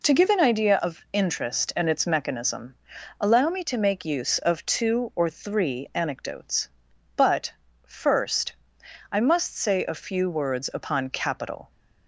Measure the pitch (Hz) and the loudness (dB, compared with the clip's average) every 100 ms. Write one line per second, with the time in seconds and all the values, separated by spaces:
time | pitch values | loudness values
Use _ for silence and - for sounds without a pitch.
0 | - 277 370 403 269 220 214 196 175 160 | 4 4 6 4 4 4 4 2 2 -6
1 | _ 202 185 - 120 - - - 165 156 | _ 0 0 0 -4 -4 -4 0 0 0
2 | 175 160 147 123 120 117 123 - _ - | 0 0 -2 -4 -4 -6 -10 -18 _ -20
3 | - - 208 233 294 370 330 233 202 190 | -20 -4 4 4 4 -2 -4 0 0 0
4 | 160 143 - - 170 165 - - 226 233 | -2 -2 -2 0 0 -2 -2 -2 0 0
5 | 247 - 170 - 208 208 160 123 143 175 | -2 -2 -2 -2 -4 0 0 -2 -6 -4
6 | 165 131 - 71 - - - _ _ _ | -4 -4 -10 -10 -6 -6 -6 _ _ _
7 | _ - 254 143 - _ _ _ _ - | _ 2 4 2 -4 _ _ _ _ -2
8 | 294 175 101 - - - _ _ - - | 2 2 2 -4 -4 -10 _ _ -20 -20
9 | - 208 247 339 - - - 190 - 156 | -4 0 2 2 0 -4 0 0 -2 -6
10 | - 185 185 156 139 127 135 - - 143 | -4 -2 0 0 -2 -2 -4 -8 -2 -2
11 | 131 - 151 131 120 - - _ _ _ | -2 -4 -4 -4 -8 -10 -14 _ _ _